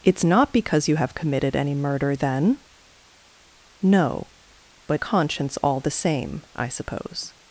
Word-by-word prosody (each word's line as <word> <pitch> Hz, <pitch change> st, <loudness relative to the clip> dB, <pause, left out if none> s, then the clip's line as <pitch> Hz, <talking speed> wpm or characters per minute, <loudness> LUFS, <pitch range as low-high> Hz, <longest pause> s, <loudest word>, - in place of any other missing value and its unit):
"It's 185 Hz, -1 st, +4 dB
not 260 Hz, +12 st, +5 dB
because 165 Hz, -11 st, +2 dB
you 150 Hz, -, +4 dB
have 140 Hz, -5 st, -1 dB
committed 140 Hz, -4 st, -1 dB
any 140 Hz, 0 st, 0 dB
murder 140 Hz, 0 st, -1 dB
then." 145 Hz, -, +1 dB, 1.2 s
"No; 190 Hz, -5 st, +3 dB, 0.6 s
but 150 Hz, 0 st, -1 dB
conscience 150 Hz, -, -1 dB
all 140 Hz, -2 st, +1 dB
the 150 Hz, +3 st, -2 dB
same, 150 Hz, -4 st, -1 dB
I -, -, -4 dB
suppose." -, -, -7 dB
150 Hz, 135 wpm, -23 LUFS, 140-180 Hz, 1.2 s, not